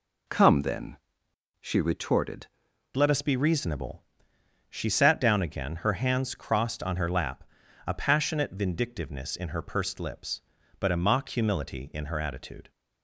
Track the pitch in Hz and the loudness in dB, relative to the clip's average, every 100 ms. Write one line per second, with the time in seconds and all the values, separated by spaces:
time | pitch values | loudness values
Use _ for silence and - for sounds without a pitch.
0 | _ _ _ - 185 73 67 55 57 - | _ _ _ 6 8 8 2 -4 -8 -14
1 | _ _ _ _ _ _ - 107 80 - | _ _ _ _ _ _ -2 0 2 -2
2 | - 113 62 - - _ _ _ _ 131 | 0 0 0 -10 -14 _ _ _ _ 0
3 | 143 143 - 127 151 160 87 71 65 - | 2 2 0 0 2 0 0 -4 -4 -10
4 | _ _ _ _ _ _ _ - 110 - | _ _ _ _ _ _ _ -6 -2 4
5 | 143 160 120 107 82 71 67 82 113 92 | 4 4 2 2 0 -2 -6 -2 -2 0
6 | 127 127 131 - - 107 117 - 92 90 | 0 0 -2 -8 0 0 0 -2 -4 0
7 | 87 90 73 - - _ _ - - - | 0 0 -2 -6 -18 _ _ -10 -6 -4
8 | - 151 - 151 143 95 95 85 120 - | 0 0 0 -2 -4 -2 -2 0 -4 -4
9 | 71 69 65 - 85 82 - 101 92 - | -6 -6 -6 -6 -4 -4 -4 -4 -4 -4
10 | 82 58 - - _ _ _ - 95 87 | -6 -6 -10 -10 _ _ _ -4 0 2
11 | 92 131 - - 110 87 67 65 65 78 | 4 2 0 0 0 0 -2 -8 -8 -6
12 | 73 80 76 67 - 50 - _ _ _ | -4 -2 -4 -6 -12 -14 -16 _ _ _